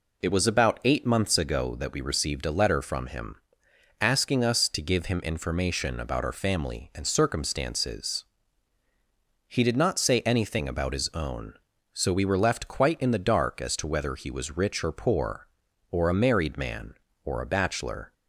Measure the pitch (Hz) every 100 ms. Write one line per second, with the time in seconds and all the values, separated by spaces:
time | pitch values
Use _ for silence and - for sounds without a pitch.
0 | _ _ 95 95 104 110 113 - 123 147
1 | 120 117 104 - 76 71 64 62 67 67
2 | 65 - 80 69 78 78 104 76 - 69
3 | 64 62 55 50 _ _ _ _ _ _
4 | 107 131 - 135 120 120 - - 78 90
5 | - 90 - 82 87 85 90 - 69 60
6 | 58 64 60 - 98 92 67 58 - -
7 | 73 - 156 - - - 62 57 - 53
8 | - - - _ _ _ _ _ _ _
9 | _ _ _ _ _ - 120 120 175 -
10 | - 120 113 123 104 - 71 64 67 67
11 | - 82 71 58 53 - _ _ _ -
12 | 98 92 98 95 113 - - - 139 165
13 | 127 113 95 104 62 - 64 - 78 76
14 | 71 65 69 65 69 73 101 - 82 -
15 | - 90 57 52 - _ _ _ _ 87
16 | 85 92 127 110 78 - 64 57 57 -
17 | _ _ - 60 60 98 92 - 62 55
18 | - _